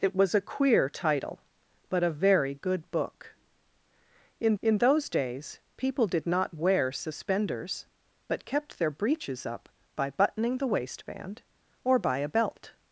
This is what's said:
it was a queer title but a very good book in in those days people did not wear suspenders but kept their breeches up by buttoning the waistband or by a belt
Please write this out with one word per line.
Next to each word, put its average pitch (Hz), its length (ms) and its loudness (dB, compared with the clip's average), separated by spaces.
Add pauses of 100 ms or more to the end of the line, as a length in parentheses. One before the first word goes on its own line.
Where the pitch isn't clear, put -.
it 190 140 0
was 190 180 4
a 202 80 4
queer 214 480 2
title - 500 -2 (500)
but 180 140 2
a 175 60 2
very 151 460 2
good 185 340 -4
book - 460 -4 (1040)
in 226 220 2
in 220 160 2
those 269 320 2
days 131 500 -4 (160)
people 262 320 0
did 165 200 -2
not 175 280 0
wear 151 380 2
suspenders 175 960 -4 (420)
but - 160 -4
kept - 340 -6
their 156 120 2
breeches 196 540 -4
up 117 240 -8 (280)
by 139 140 -2
buttoning 226 480 0
the 269 80 -2
waistband - 760 -6 (400)
or 254 160 2
by 139 200 0
a 143 100 -2
belt - 440 -2 (180)